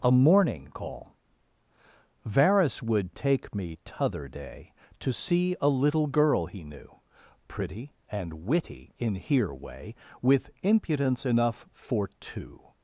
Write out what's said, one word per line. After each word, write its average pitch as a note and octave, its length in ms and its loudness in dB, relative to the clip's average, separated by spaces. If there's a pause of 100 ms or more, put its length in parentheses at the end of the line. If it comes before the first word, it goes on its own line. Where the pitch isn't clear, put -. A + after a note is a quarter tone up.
A B2+ 80 6
MORNING B2+ 600 4
CALL - 420 -10 (1080)
Varus D#3 560 4
would G#2+ 320 0
take - 400 0
me F2+ 320 -4
t'other F2+ 420 -4
day C2 460 -12 (260)
To C3 140 -2
see F3+ 460 0
a C#3+ 80 2
little D3 400 2
girl C#3+ 380 2
he E2+ 180 -10
knew, D2 380 -14 (480)
Pretty G2+ 420 -6 (180)
and E2+ 360 -6
witty B2+ 520 -4
in A2 180 -2
here G2+ 380 0
way, C2+ 420 -12 (260)
With B2+ 300 2 (120)
impudence D3+ 600 0
enough A#2 480 0
for G#2 340 -2 (140)
two. - 480 -12 (140)